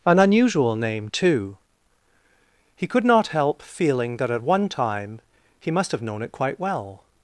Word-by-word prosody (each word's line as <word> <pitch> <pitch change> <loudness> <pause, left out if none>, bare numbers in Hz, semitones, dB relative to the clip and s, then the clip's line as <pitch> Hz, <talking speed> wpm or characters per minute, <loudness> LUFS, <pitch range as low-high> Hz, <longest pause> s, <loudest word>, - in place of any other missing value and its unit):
An 175 0 +6
unusual 195 - +5
name, 110 -1 -4
too. 105 - 0 1.2
He 180 - -5
could 250 +4 +1
not 225 -3 +6
help 150 -1 -1
feeling 125 -8 -2
that 125 -2 -2
at 120 -1 -2
one 190 +7 +1
time 110 - -4 0.4
he 170 - -6
must 185 +2 -1
have - - -3
known 110 -1 -7
it 120 - -8
quite 135 +3 -4
well. 160 - -6
140 Hz, 165 wpm, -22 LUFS, 115-185 Hz, 1.2 s, An